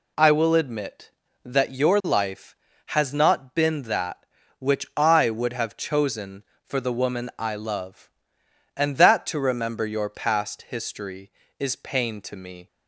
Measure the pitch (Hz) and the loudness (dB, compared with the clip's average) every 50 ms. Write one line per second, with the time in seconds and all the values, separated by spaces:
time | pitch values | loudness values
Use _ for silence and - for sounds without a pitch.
0 | _ _ _ - 156 156 151 151 160 165 165 165 151 131 113 110 101 92 _ - | _ _ _ 4 6 6 6 4 4 4 4 2 2 0 -6 -6 -6 -8 _ -14
1 | - - _ _ _ _ _ _ _ 123 123 135 135 - 135 127 139 165 196 208 | -20 -20 _ _ _ _ _ _ _ -2 0 0 0 0 0 2 2 4 4 2
2 | 196 175 127 104 101 98 95 - - - _ _ _ _ _ _ _ - - 151 | 2 2 0 2 0 -2 -6 -12 -16 -20 _ _ _ _ _ _ _ -2 0 0
3 | 147 131 135 147 151 170 185 - 135 131 _ 165 160 160 160 147 127 110 107 95 | 0 0 2 2 4 4 4 2 -4 -6 _ 0 0 0 0 -2 -4 -2 -2 -2
4 | 90 90 - _ _ _ _ _ _ _ _ _ 131 135 139 135 - _ _ 143 | -2 -4 -8 _ _ _ _ _ _ _ _ _ 0 0 0 0 -2 _ _ 2
5 | 151 160 165 160 135 117 110 113 120 120 120 123 117 107 - - - - 151 147 | 4 6 6 6 4 2 0 -2 -2 -2 -2 -2 -4 -4 -4 -12 -8 -2 0 0
6 | 147 139 117 110 101 98 98 98 _ _ _ _ _ _ - 135 120 127 120 120 | 0 0 -2 -6 -8 -10 -12 -16 _ _ _ _ _ _ -6 -2 -2 -2 0 0
7 | 127 127 127 120 123 123 _ - 113 110 107 104 107 110 104 98 92 95 95 - | 0 -2 -2 -4 -6 -8 _ -6 -4 -4 -4 -4 -4 -4 -4 -4 -6 -8 -14 -20
8 | - _ _ _ _ _ _ _ _ _ _ _ _ _ _ - 143 147 139 123 | -20 _ _ _ _ _ _ _ _ _ _ _ _ _ _ -2 -2 -2 4 6
9 | 170 196 226 175 - - - 151 135 131 123 123 117 117 117 107 110 107 107 107 | 6 6 6 4 0 -6 -4 -2 0 0 0 0 -4 -4 -2 -4 -4 -2 -2 -4
10 | 104 104 _ - - 117 107 107 104 - - - - _ 131 117 - - - - | -4 -4 _ -4 -2 0 0 0 -2 -4 -10 -14 -12 _ -8 -8 -8 -10 -10 -10
11 | 104 98 95 95 98 _ _ _ _ _ _ _ 139 131 - _ - - - 131 | -10 -10 -10 -12 -16 _ _ _ _ _ _ _ -6 -6 -6 _ -10 -4 -2 -2
12 | 120 117 110 104 - - 107 95 92 92 90 90 87 _ _ _ _ | -2 -2 -6 -8 -10 -12 -14 -12 -12 -12 -14 -14 -16 _ _ _ _